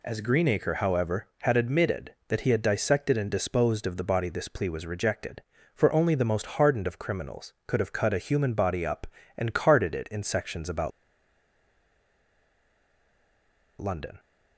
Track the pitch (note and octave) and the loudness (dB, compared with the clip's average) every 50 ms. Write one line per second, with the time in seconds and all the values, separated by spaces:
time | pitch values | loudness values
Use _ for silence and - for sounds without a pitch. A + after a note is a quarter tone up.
0 | - - A2+ G#2 G#2 A#2 B2 D#3 E3+ D3 G#2+ F2+ - F2 E2 - G#2 F#2+ F2+ F2 | -6 -6 -6 -4 0 2 2 4 4 2 2 0 0 -2 -2 0 0 2 2 2
1 | F2+ E2 F2 G2+ - _ _ _ - C3 A#2+ B2 A#2+ A#2 C#3 E3 E3+ - - - | 0 0 -2 -4 -4 _ _ _ -2 2 2 2 2 2 2 2 2 2 0 -4
2 | - - - _ _ _ A2+ - - C3 A#2 G#2+ A2 A2 G2+ G2+ - - C#3+ C#3+ | -6 -14 -20 _ _ _ -4 0 2 2 2 2 2 0 0 0 2 2 2 2
3 | - - C3 A2 G2+ G#2 G2+ F#2+ - - - A#2+ A#2+ A#2 A2+ G#2 - F#2+ F2 F2+ | 4 0 0 0 0 -2 -2 -2 -4 -2 2 2 2 4 2 0 -2 -4 -4 -4
4 | F2+ F#2 F#2+ F#2 F2+ F2+ D#2+ F2 - - _ - G#2 F2+ D#2+ D#2+ D#2+ E2 F2 F#2 | -2 0 0 0 0 -2 -6 -6 -10 -8 _ -4 -4 -2 -2 -4 -6 -6 -4 0
5 | - A2 - _ - - - - _ _ _ _ - _ _ - - - - D#3 | 0 0 0 _ -10 -12 -12 -14 _ _ _ _ -20 _ _ 2 2 4 4 4
6 | E3+ E3+ D#3+ C3 B2 A2+ G#2+ G#2 - - - - D3 D3 C#3+ A2 F#2 F2 - _ | 2 2 2 2 2 2 0 -2 -2 -6 0 2 4 4 4 2 -4 -4 -6 _
7 | - - G2+ F#2 D#2 C2+ A1+ - - - _ _ _ - - A#2 G2+ - - - | -6 -6 -4 -4 -6 -8 -10 -14 -16 -18 _ _ _ -2 0 0 0 -2 -2 0
8 | - C3 G#2 F2+ - - C#3+ D3 C#3+ B2+ A2+ G#2 G2 F#2 F2+ F2+ E2+ D#2 D2+ - | 0 2 0 0 0 0 0 0 2 0 2 2 2 2 0 0 -2 -2 -4 -4
9 | - - _ - - _ _ - A#2+ A2+ - - - D#3+ D3+ A#2+ G2+ E2 D2+ C2+ | -6 -14 _ -18 -20 _ _ -6 -6 -4 -2 2 6 6 6 6 6 0 -2 -6
10 | B1+ - G#2+ G#2 G2 - - F#2 - - - F2 D#2 E2+ E2 E2 D#2+ B1+ - _ | -6 -6 -6 -6 -6 -2 -4 -4 -4 -4 -8 -8 -6 -4 -4 -2 -4 -4 -6 _
11 | _ _ _ _ _ _ _ _ _ _ _ _ _ _ _ _ _ _ _ _ | _ _ _ _ _ _ _ _ _ _ _ _ _ _ _ _ _ _ _ _
12 | _ _ _ _ _ _ _ _ _ _ _ _ _ _ _ _ _ _ _ _ | _ _ _ _ _ _ _ _ _ _ _ _ _ _ _ _ _ _ _ _
13 | _ _ _ _ _ _ _ _ _ _ _ _ _ _ _ - - G#2 F#2 D#2 | _ _ _ _ _ _ _ _ _ _ _ _ _ _ _ -8 -6 -6 -4 -6
14 | - - - - _ _ _ _ _ _ _ | -8 -12 -14 -18 _ _ _ _ _ _ _